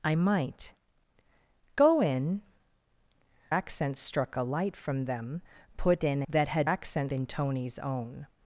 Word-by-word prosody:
I 155 0 +3
might' 195 +5 +1 1.0
go 300 +2 +8
in'?" 155 - +1 1.1
Accent 140 -3 -1
struck 135 -1 -3
a 125 - +1
light 165 +10 -2
from 135 -3 -3
them, 130 +6 -5 0.4
put 175 -3 +3
in 140 -1 +1
that 155 -1 +3
had 155 -1 +2
accent 155 -3 -1
been 130 -2 -2
Tony's 130 -1 -3
own. 130 +1 -6
145 Hz, 130 wpm, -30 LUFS, 130-165 Hz, 1.1 s, go